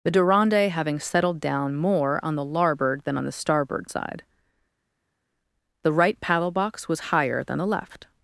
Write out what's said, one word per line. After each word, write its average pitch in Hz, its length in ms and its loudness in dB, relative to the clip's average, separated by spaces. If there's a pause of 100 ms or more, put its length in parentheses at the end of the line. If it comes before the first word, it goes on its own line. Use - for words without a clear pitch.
The 170 80 0
Durande 202 580 4
having 156 300 -2
settled 175 400 0
down 139 360 -2
more 151 480 0
on 156 120 -2
the 143 100 -4
larboard 143 580 0
than 139 140 -2
on 135 100 -4
the 139 60 -6
starboard - 600 -2
side, - 320 -8 (1600)
the 156 100 4
right 170 300 2
paddle 175 300 0
box 190 360 -4
was - 240 -4
higher 131 320 0
than - 140 -4
the 160 120 -2
left. - 420 -6 (140)